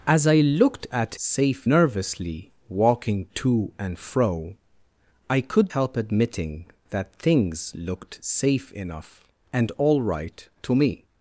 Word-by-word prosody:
As 155 Hz, +1 st, +5 dB
I 155 Hz, 0 st, +7 dB
looked 155 Hz, -, +4 dB
at 115 Hz, -3 st, -2 dB
safe 135 Hz, -3 st, 0 dB
nervously 95 Hz, -, +1 dB, 0.2 s
walking 105 Hz, -1 st, +1 dB
to 120 Hz, -6 st, 0 dB
and 90 Hz, -4 st, -6 dB
fro, 95 Hz, -5 st, -2 dB, 0.7 s
I 130 Hz, 0 st, +3 dB
could 195 Hz, -, +2 dB
help 135 Hz, -6 st, -2 dB
admitting 100 Hz, -8 st, -2 dB, 0.3 s
that 95 Hz, -1 st, -6 dB
things 95 Hz, -, +1 dB
looked 85 Hz, +3 st, -10 dB
safe 135 Hz, -1 st, 0 dB
enough 90 Hz, -6 st, -12 dB, 0.3 s
and 120 Hz, -4 st, +1 dB
all 145 Hz, -1 st, +4 dB
right 85 Hz, -7 st, -5 dB, 0.2 s
to 125 Hz, -, 0 dB
me. 140 Hz, -3 st, +1 dB
115 Hz, 130 wpm, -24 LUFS, 95-135 Hz, 0.7 s, I